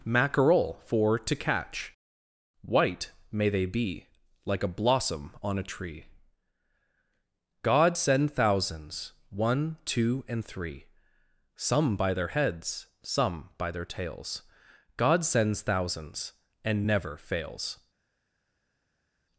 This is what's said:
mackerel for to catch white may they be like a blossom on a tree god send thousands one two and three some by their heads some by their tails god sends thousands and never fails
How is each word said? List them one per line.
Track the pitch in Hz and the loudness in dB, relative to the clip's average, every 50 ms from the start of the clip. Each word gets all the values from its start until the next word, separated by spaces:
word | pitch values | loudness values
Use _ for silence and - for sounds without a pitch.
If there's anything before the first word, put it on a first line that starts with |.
| - | -2
mackerel | 117 117 123 131 139 - 147 131 147 175 160 104 80 - - - | 2 2 2 2 4 4 4 6 6 6 4 2 0 -4 -12 -6
for | - 123 110 107 107 110 117 | 0 2 4 4 4 2 2
to | - - 151 | 0 -2 -4
catch | - - 160 127 92 - - - - - - _ _ _ _ _ _ _ _ _ _ _ _ _ _ | -2 0 -2 -2 -2 -4 -6 -10 -12 -12 -12 _ _ _ _ _ _ _ _ _ _ _ _ _ _
white | - - 107 143 170 107 90 - - - - - - - | -6 2 2 4 4 2 0 -6 -12 -14 -14 -20 -16 -8
may | - 104 107 104 | -2 2 2 2
they | 101 95 92 | 2 2 0
be | 92 95 117 120 98 85 - - _ _ _ _ _ _ _ _ | 0 0 -2 -2 -2 -4 -8 -12 _ _ _ _ _ _ _ _
like | - 101 95 - | -2 -2 0 0
a | |
blossom | 92 87 - 104 120 135 127 - - 85 76 71 73 - - | -4 -2 0 2 4 4 2 2 -4 -6 -6 -8 -12 -12 -6
on | - 104 98 98 | -4 -2 -2 -2
a | |
tree | 95 - - - 90 87 76 80 - - - - _ _ _ _ _ _ _ _ _ _ _ _ _ _ _ _ _ _ _ _ _ _ _ _ _ _ _ _ | -4 -6 -10 -10 -10 -10 -10 -14 -18 -20 -20 -20 _ _ _ _ _ _ _ _ _ _ _ _ _ _ _ _ _ _ _ _ _ _ _ _ _ _ _ _
god | - 113 117 143 160 175 175 | 0 2 4 6 6 4 4
send | - - - 131 139 147 143 | 2 2 2 4 4 2 0
thousands | - - 117 107 101 98 92 - 82 80 76 76 - - - - _ _ _ _ | 2 2 4 4 4 2 0 -2 -6 -10 -12 -12 -12 -12 -12 -14 _ _ _ _
one | 98 98 110 117 127 139 151 160 160 - _ | -4 -2 0 0 2 0 0 -4 -6 -8 _
two | - - 123 113 117 123 135 - - | -4 0 2 2 2 0 -2 -4 -6
and | 120 113 107 | -6 -6 -6
three | - - - 87 82 69 65 - - _ _ _ _ _ _ _ _ _ _ _ _ _ | -6 -8 -8 -8 -8 -8 -12 -18 -20 _ _ _ _ _ _ _ _ _ _ _ _ _
some | - - - 120 139 165 131 104 | -8 -2 0 2 2 4 2 2
by | 92 98 95 | 2 2 2
their | 95 92 87 85 | 2 0 -2 -2
heads | - 147 147 113 85 82 - - - - - _ _ _ | 0 0 0 0 -2 -4 -8 -10 -10 -10 -14 _ _ _
some | - - - - 131 104 87 78 - - _ | -10 -4 0 0 0 0 0 -4 -10 -14 _
by | - 87 87 | -6 -6 -4
their | 80 87 87 | -4 -6 -8
tails | - - - 92 80 57 50 - - - - - - _ _ _ - - - _ _ _ - | -8 -6 -6 -6 -6 -6 -10 -10 -12 -12 -12 -14 -20 _ _ _ -20 -20 -20 _ _ _ 0
god | 117 131 160 180 160 | 2 4 4 2 2
sends | - - 120 110 107 104 - | 2 2 2 4 2 0 0
thousands | - - 101 95 92 87 - 82 78 76 - - - - _ _ _ _ _ _ | -2 -2 0 0 0 -2 -4 -8 -10 -12 -12 -12 -12 -12 _ _ _ _ _ _
and | - 110 107 104 101 | -4 -2 0 0 2
never | 107 107 98 - 80 73 | 2 2 2 0 -4 -12
fails | - - - 95 85 76 - - - - - - - _ _ _ _ _ _ _ _ _ _ _ _ _ _ _ _ _ _ _ _ _ _ _ _ _ _ _ _ _ _ _ | -12 -6 -4 -4 -4 -4 -6 -10 -10 -10 -10 -10 -12 _ _ _ _ _ _ _ _ _ _ _ _ _ _ _ _ _ _ _ _ _ _ _ _ _ _ _ _ _ _ _